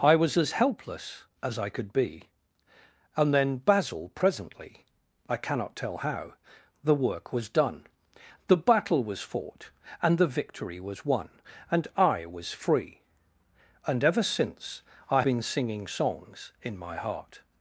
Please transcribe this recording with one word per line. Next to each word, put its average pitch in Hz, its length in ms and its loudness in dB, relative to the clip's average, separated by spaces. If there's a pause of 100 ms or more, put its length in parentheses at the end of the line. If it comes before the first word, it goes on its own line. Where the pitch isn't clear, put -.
I 151 120 8
was 160 200 2
as 165 180 2
helpless - 720 -4 (180)
as 120 160 -4
I 104 100 -4
could 104 240 -8
be. 95 300 -2 (920)
And 151 200 4
then 139 220 4
Basil, 127 580 2
presently, - 680 -2 (440)
I 120 80 -2
cannot - 380 -4
tell 95 220 -6
how, 98 360 -6 (500)
the 151 120 4
work 113 360 -2
was 117 180 -4
done. 120 360 0 (640)
The 180 100 6
battle 180 460 4
was 104 180 -4
fought - 480 -8 (320)
and 170 160 4
the 170 100 4
victory 113 520 -6
was 95 260 -10
won, 123 240 -2 (400)
and 165 260 0
I 123 300 2
was 87 260 -10
free. - 500 -2 (840)
And 127 180 0
ever 175 200 4
since - 580 -4 (300)
I 135 100 4
been 123 200 2
singing 110 460 -4
songs - 640 -4 (100)
in 107 160 -8
my 87 200 -8
heart." 90 440 -8 (200)